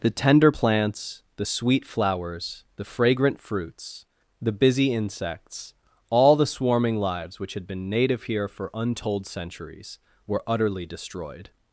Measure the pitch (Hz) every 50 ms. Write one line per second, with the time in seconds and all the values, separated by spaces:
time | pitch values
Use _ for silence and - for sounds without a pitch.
0 | - 117 - - - 139 143 151 156 151 147 - - 113 107 107 107 104 104 -
1 | - - - - _ _ _ - 104 - - - 117 123 131 135 - - - 117
2 | 104 98 95 90 87 87 85 85 - - - - _ _ _ - 101 - - -
3 | 120 123 131 127 135 143 - - - - 110 98 85 82 - - - - - -
4 | _ _ _ _ _ _ _ _ 113 113 107 101 135 131 127 135 139 139 120 113
5 | 107 101 - - 98 85 80 - _ _ - - - - _ _ _ _ _ _
6 | _ _ 117 120 131 143 151 147 147 - - - 131 123 120 120 120 117 113 107
7 | 101 92 90 87 82 92 - - 98 - - 101 90 92 95 92 95 95 104 117
8 | 127 127 127 120 - - 113 104 101 101 - - 98 95 - 110 113 120 117 -
9 | - 110 101 101 95 - - 98 87 85 - - 82 78 78 - - - - _
10 | _ _ _ _ _ - 104 98 - - 113 110 110 104 95 92 87 80 85 -
11 | - - - 90 80 71 65 78 107 - _ _ _ _